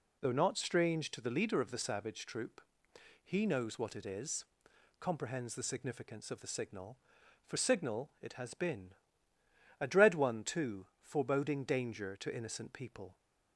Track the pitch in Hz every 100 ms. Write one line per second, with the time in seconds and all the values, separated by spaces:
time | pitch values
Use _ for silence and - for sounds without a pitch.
0 | _ _ 135 127 185 226 - 175 170 160
1 | 147 - 117 127 226 185 107 120 - 104
2 | 110 - - 113 110 - _ _ _ -
3 | - - - 185 214 139 113 - 110 107
4 | 101 98 143 - - _ - _ _ _
5 | - 156 117 131 120 127 - 131 131 117
6 | 113 107 - 120 - - 110 101 95 127
7 | _ - - _ _ 151 - 240 135 107
8 | 143 _ 117 - 123 - 175 113 92 -
9 | _ _ _ _ _ _ - - 139 180
10 | 208 156 135 113 104 175 135 98 92 _
11 | - 151 127 139 143 143 123 131 120 107
12 | 98 98 - 120 113 - 113 - 120 -
13 | 95 - _ _ _